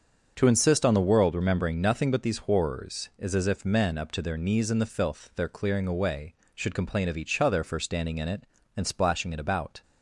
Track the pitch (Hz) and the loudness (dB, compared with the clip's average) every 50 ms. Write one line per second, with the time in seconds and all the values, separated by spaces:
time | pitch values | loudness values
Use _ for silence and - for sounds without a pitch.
0 | _ _ _ _ _ _ _ - 131 127 117 - - 156 151 - - 127 110 101 | _ _ _ _ _ _ _ 4 4 6 6 6 4 4 4 4 4 4 4 4
1 | 92 90 110 110 98 87 78 87 87 92 92 90 87 82 82 82 90 104 117 - | 4 4 6 6 6 4 2 2 2 2 2 2 0 -2 -2 0 0 0 0 0
2 | 151 139 127 127 - 117 101 - - - 104 95 85 73 64 - - - - - | 0 0 0 0 -2 -2 -4 -4 0 2 2 2 2 0 -2 -6 -10 -12 -12 -12
3 | - - _ _ - 92 92 98 90 101 95 - - 92 101 113 107 87 80 78 | -12 -14 _ _ -6 -2 0 0 0 0 -2 -2 -2 0 2 2 2 0 -2 -4
4 | 76 - - - 78 82 80 80 82 95 107 113 110 107 113 113 110 - - - | -6 -6 -6 -6 -4 -4 -4 -2 -2 0 0 0 0 0 0 -2 -2 -2 -2 -2
5 | 95 78 73 - - - _ - 87 82 - - - 101 98 98 95 90 87 87 | -2 -2 -2 -8 -18 -12 _ -6 -6 -6 -4 -4 -2 -2 -2 -2 -2 -2 -2 0
6 | 98 92 73 71 73 85 _ _ _ _ _ - - 95 - - 90 - - 104 | -2 -2 -2 -4 -10 -14 _ _ _ _ _ -6 -6 -4 -2 -4 -4 -2 -2 -2
7 | 92 87 78 80 78 - - - 147 139 101 82 80 - 82 80 - - 87 85 | -2 0 -2 -4 -6 -6 -2 0 2 2 2 0 -2 -2 -6 -6 -4 -4 -4 -4
8 | 82 80 80 80 78 82 98 - - _ _ _ _ _ _ - 90 - - - | -4 -4 -4 -4 -4 -4 -4 -6 -8 _ _ _ _ _ _ -6 -6 -6 -2 0
9 | 92 87 85 - - 87 82 76 76 85 95 90 73 - _ - _ _ _ _ | 0 0 0 -2 -4 -6 -8 -6 -4 -2 -2 -2 -4 -8 _ -20 _ _ _ _